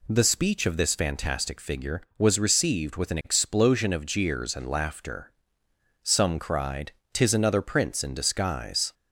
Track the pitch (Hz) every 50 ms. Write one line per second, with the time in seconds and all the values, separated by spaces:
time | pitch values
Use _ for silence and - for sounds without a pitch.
0 | - - 110 120 117 - - - 110 107 104 - - 98 82 80 82 - - -
1 | 85 73 71 - - 80 65 64 - - - - - - 71 67 65 69 78 -
2 | - _ _ - 107 110 98 101 104 101 - - - 170 131 85 78 73 - 90
3 | 90 - 85 80 - - - - - - - 107 110 127 131 120 117 101 90 80
4 | 73 76 - 104 95 85 71 60 62 60 - 67 64 64 69 76 76 76 - -
5 | - 76 - - - - _ _ _ _ _ _ _ _ _ _ _ _ _ _
6 | _ - - - 104 90 82 76 - - 85 73 69 69 69 69 73 - _ _
7 | _ _ _ - 131 107 110 110 107 110 98 101 - - - 156 107 71 - -
8 | - 69 65 67 69 - - - 98 92 78 64 58 50 - - - - _ _
9 | _ _